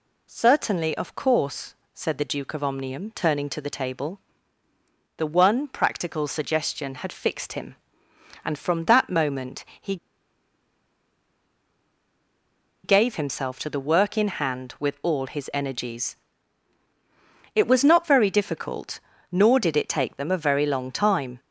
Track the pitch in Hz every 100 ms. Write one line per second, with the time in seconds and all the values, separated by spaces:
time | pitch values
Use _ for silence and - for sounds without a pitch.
0 | _ _ _ - 233 294 - 185 160 -
1 | 185 - 262 233 143 - - _ _ -
2 | - 139 143 143 139 143 143 135 135 131
3 | 208 - 170 147 143 - 139 - 131 127
4 | 147 196 _ _ _ _ _ _ _ _
5 | _ - 156 165 185 240 294 - 139 -
6 | 170 156 147 - 143 156 - - 139 131
7 | 139 - - - - 135 127 131 _ _
8 | _ _ - - - 151 - 165 165 247
9 | - 175 151 135 127 - - - - 190
10 | _ _ _ _ _ _ _ _ _ _
11 | _ _ _ _ _ _ _ _ _ _
12 | _ _ _ _ _ _ _ _ - 196
13 | 240 - 143 - 135 127 147 139 135 165
14 | 202 214 208 - 139 127 127 - 147 -
15 | 175 143 135 147 - 143 139 127 123 117
16 | - - _ _ _ _ _ _ _ _
17 | _ _ _ _ - - 190 247 285 339
18 | - 269 202 208 - - - 127 - -
19 | _ _ _ 180 214 254 214 147 - 156
20 | 127 - 151 180 147 143 147 135 127 -
21 | 214 180 131 123 _